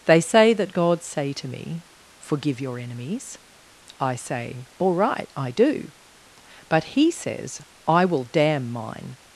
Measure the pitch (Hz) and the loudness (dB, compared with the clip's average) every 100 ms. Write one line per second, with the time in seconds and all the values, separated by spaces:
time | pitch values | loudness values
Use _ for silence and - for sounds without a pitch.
0 | - 165 165 220 220 214 180 - 170 170 | 8 6 8 6 6 4 0 0 2 0
1 | - - 143 143 - - - 165 - - | -2 -6 -6 -6 -10 -10 -10 -10 -12 -20
2 | - - - 151 147 120 135 123 120 120 | -20 -20 -6 -2 -2 -4 -6 -8 -10 -10
3 | 127 240 - - - - - - - - | -8 -8 -10 -18 -20 -20 -20 -20 -20 -4
4 | 135 123 - 127 120 123 127 - 185 175 | -2 -2 -6 -8 -8 -12 -16 -2 0 2
5 | 220 - - - 131 120 269 - - - | 0 0 -8 -8 -6 2 2 2 -8 -18
6 | - - - - - - - 160 - 269 | -20 -20 -20 -20 -20 -20 0 0 0 2
7 | 320 - - 117 131 - - - - 170 | 2 0 -8 -8 -10 -14 -18 -6 2 4
8 | 185 156 120 165 151 147 120 120 110 - | 4 0 0 2 2 0 -4 -8 -8 -12
9 | - 127 - | -14 -16 -20